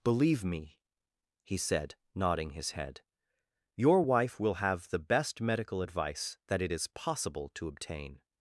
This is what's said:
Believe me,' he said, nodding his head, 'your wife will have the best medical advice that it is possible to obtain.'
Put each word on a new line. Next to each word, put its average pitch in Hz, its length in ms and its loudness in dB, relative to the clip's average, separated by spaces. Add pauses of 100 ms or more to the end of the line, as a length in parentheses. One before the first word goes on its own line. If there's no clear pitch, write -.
Believe 120 400 4
me,' 80 360 -6 (640)
he 95 140 -4
said, 78 380 -2 (200)
nodding 85 360 0
his 76 200 -6
head, 71 300 -8 (760)
'your 160 260 6
wife 127 400 2
will 107 140 2
have 95 340 0
the 90 100 0
best 120 420 0
medical 113 420 -2
advice 82 560 -4 (100)
that 95 160 0
it 87 100 -2
is 82 160 -2
possible 76 680 -6
to 82 120 -8
obtain.' 71 540 -10 (200)